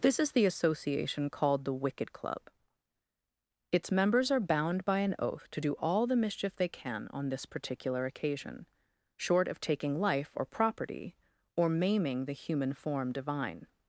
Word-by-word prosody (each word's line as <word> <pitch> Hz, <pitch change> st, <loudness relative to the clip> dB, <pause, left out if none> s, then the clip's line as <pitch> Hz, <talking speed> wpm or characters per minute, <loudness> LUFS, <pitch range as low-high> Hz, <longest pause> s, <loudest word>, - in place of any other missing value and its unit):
This 270 Hz, -2 st, +5 dB
is 305 Hz, -2 st, +3 dB
the 230 Hz, -6 st, +6 dB
association 150 Hz, -4 st, 0 dB
called 140 Hz, -1 st, +2 dB
the" 135 Hz, 0 st, -2 dB
Wicked 135 Hz, -, -3 dB
Club." -, -, -7 dB, 1.2 s
Its 180 Hz, +1 st, +1 dB
members 210 Hz, +8 st, +5 dB
are 270 Hz, -, +5 dB
bound 170 Hz, -1 st, +1 dB
by 195 Hz, 0 st, +2 dB
an 200 Hz, -1 st, +2 dB
oath -, -, -3 dB
to 150 Hz, -, -5 dB
do 145 Hz, -1 st, +1 dB
all 195 Hz, +11 st, +2 dB
the 255 Hz, +1 st, +2 dB
mischief 205 Hz, -4 st, 0 dB
they 180 Hz, -2 st, +1 dB
can 120 Hz, -10 st, -7 dB
on 140 Hz, 0 st, -4 dB
this 135 Hz, 0 st, -3 dB
particular 130 Hz, 0 st, -4 dB
occasion, 145 Hz, +1 st, -5 dB, 0.5 s
short 180 Hz, +1 st, +3 dB
of -, -, -6 dB
taking 145 Hz, 0 st, -1 dB
life 155 Hz, -8 st, +1 dB
or -, -, -1 dB
property, 225 Hz, 0 st, -2 dB, 0.4 s
or 170 Hz, -1 st, +5 dB
maiming 165 Hz, -6 st, +2 dB
the 140 Hz, 0 st, -6 dB
human 140 Hz, -4 st, -1 dB
form 140 Hz, -3 st, -3 dB
divine. 140 Hz, +1 st, -4 dB
155 Hz, 165 wpm, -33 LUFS, 140-195 Hz, 1.2 s, the